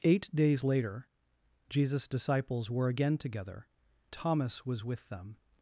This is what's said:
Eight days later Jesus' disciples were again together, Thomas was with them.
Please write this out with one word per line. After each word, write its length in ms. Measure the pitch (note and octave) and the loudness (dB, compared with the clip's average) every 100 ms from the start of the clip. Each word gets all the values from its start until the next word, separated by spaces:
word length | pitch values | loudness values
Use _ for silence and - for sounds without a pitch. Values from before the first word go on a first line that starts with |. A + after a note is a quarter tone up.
Eight 260 | D#3+ G3 - | 4 4 2
days 300 | D#3 D3+ C#3 | 2 4 4
later 440 | C3+ C3+ A2+ G#2+ - _ _ _ _ _ _ | 2 2 0 -6 -12 _ _ _ _ _ _
Jesus' 380 | C#3+ C#3 C#3 - | 0 2 0 -2
disciples 640 | B2+ - C3+ C3 A#2+ A2 | -4 0 0 0 -4 -2
were 180 | A#2+ B2+ | 0 0
again 300 | B2 C#3+ D3+ | 2 2 2
together, 500 | B2+ G#2+ F#2+ - - _ _ _ _ | -2 -6 -8 -12 -16 _ _ _ _
Thomas 520 | - E3 D#3 B2+ - | -6 0 2 0 -4
was 200 | B2+ A#2 | -6 -6
with 240 | A2+ A#2+ _ | -4 -8 _
them. 280 | F#2+ G2+ A2 _ _ | -12 -12 -18 _ _